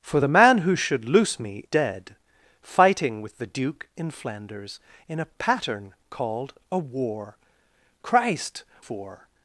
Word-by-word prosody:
For 150 - 0
the 140 -1 +3
man 230 - +9
who 185 -1 +1
should 135 -7 -2
loose 200 +4 +4
me 105 -3 -11
dead, 120 - -3 0.5
Fighting 185 - +3
with 110 - -15
the 120 - -8
Duke 135 +4 -6
in 165 -1 -6
Flanders, 105 -6 -12 0.3
In 160 0 -7
a 160 - -4
pattern 115 - -3 0.2
called 120 +1 -7 0.2
a 185 - -1
war. 120 - -7 0.7
Christ! 235 - 0 0.2
For? 100 -2 -14
135 Hz, 140 wpm, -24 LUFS, 105-170 Hz, 0.7 s, man